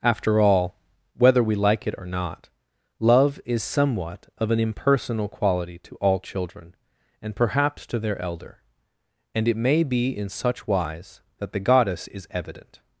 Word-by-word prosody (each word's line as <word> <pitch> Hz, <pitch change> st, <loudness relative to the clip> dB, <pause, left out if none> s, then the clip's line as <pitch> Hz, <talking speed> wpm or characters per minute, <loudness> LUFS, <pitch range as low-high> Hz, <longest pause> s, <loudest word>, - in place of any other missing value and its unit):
After 110 Hz, -2 st, +2 dB
all, 95 Hz, -4 st, +4 dB, 0.4 s
whether 125 Hz, 0 st, +6 dB
we 110 Hz, -1 st, 0 dB
like 105 Hz, +1 st, +2 dB
it -, -, -2 dB
or 95 Hz, -, -12 dB
not, 90 Hz, -2 st, -6 dB, 0.5 s
love 130 Hz, +5 st, +5 dB
is 120 Hz, -2 st, -2 dB
somewhat 110 Hz, -, -2 dB
of 110 Hz, 0 st, -1 dB
an 115 Hz, -, +2 dB
impersonal 115 Hz, -1 st, 0 dB
quality 90 Hz, -4 st, -1 dB
to -, -, -18 dB
all 95 Hz, -1 st, +2 dB
children, 90 Hz, -2 st, -8 dB, 0.5 s
and 110 Hz, -1 st, -8 dB
perhaps 140 Hz, +6 st, 0 dB
to 120 Hz, -, -3 dB
their 105 Hz, -3 st, -3 dB
elder, 85 Hz, -2 st, -9 dB, 0.7 s
and 110 Hz, 0 st, -1 dB
it 115 Hz, -1 st, +2 dB
may 135 Hz, +8 st, +3 dB
be 125 Hz, -2 st, -1 dB
in 100 Hz, -1 st, -5 dB
such 125 Hz, +4 st, -3 dB
wise 90 Hz, -3 st, -3 dB, 0.2 s
that -, -, -8 dB
the -, -, -2 dB
goddess 110 Hz, -3 st, +3 dB
is 100 Hz, -4 st, -12 dB
evident. 90 Hz, -3 st, -9 dB
110 Hz, 160 wpm, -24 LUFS, 95-120 Hz, 0.7 s, whether